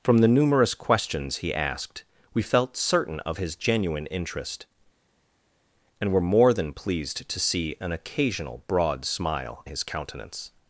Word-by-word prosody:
From 125 Hz, -2 st, +6 dB
the 115 Hz, 0 st, +8 dB
numerous 135 Hz, 0 st, +5 dB
questions 70 Hz, -1 st, 0 dB
he -, -, -4 dB
asked -, -, -4 dB, 0.3 s
we 115 Hz, -, +1 dB
felt 125 Hz, +4 st, +2 dB
certain 165 Hz, -, +1 dB
of 80 Hz, +2 st, -6 dB
his 85 Hz, -4 st, -4 dB
genuine 85 Hz, -7 st, 0 dB
interest, 90 Hz, -3 st, -6 dB, 1.4 s
and 100 Hz, -, 0 dB
were 95 Hz, -, +5 dB
more 110 Hz, +8 st, +6 dB
than 80 Hz, -10 st, -4 dB
pleased 80 Hz, -3 st, -5 dB
to -, -, -3 dB
see 80 Hz, -4 st, 0 dB
an 90 Hz, -2 st, -5 dB
occasional 85 Hz, -, -3 dB
broad -, -, 0 dB
smile 75 Hz, -5 st, -3 dB
his -, -, -4 dB
countenance. -, -, -9 dB
95 Hz, 145 wpm, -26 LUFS, 80-120 Hz, 1.4 s, the